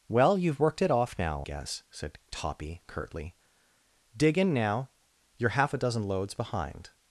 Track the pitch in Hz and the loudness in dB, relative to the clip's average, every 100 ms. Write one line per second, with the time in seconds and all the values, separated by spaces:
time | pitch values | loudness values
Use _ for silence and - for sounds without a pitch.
0 | - 113 143 196 175 139 151 - 185 123 | 2 4 6 6 2 2 0 2 2 2
1 | 120 - 85 73 71 71 - - _ - | 2 0 -2 -2 -6 -8 -8 -12 _ -12
2 | 73 - _ - 78 71 76 85 - - | -12 -12 _ -6 -6 -6 -10 -12 -10 -10
3 | - 82 76 _ _ _ _ _ _ _ | -8 -10 -10 _ _ _ _ _ _ _
4 | _ 110 151 160 190 135 107 107 131 _ | _ 2 2 4 2 2 2 0 -4 _
5 | _ _ _ _ 117 120 143 135 127 117 | _ _ _ _ 0 2 0 0 0 0
6 | 101 95 98 - 117 104 71 - - _ | -2 -2 -2 -6 -6 -4 -4 -8 -18 _
7 | _ | _